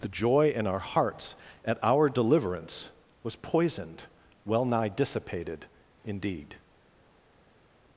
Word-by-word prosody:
The - - -6
joy 130 +9 +4
in 110 -2 -2
our 95 0 -1
hearts 90 - -1 0.3
at - - -1
our 145 +6 +5
deliverance 95 -10 +1 0.3
was - - -7
poisoned; 130 - -1 0.4
well 115 +4 +2
nigh 115 -3 +1
dissipated, 95 -6 -3 0.4
indeed. 95 -7 -7
110 Hz, 105 wpm, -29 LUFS, 95-130 Hz, 0.4 s, our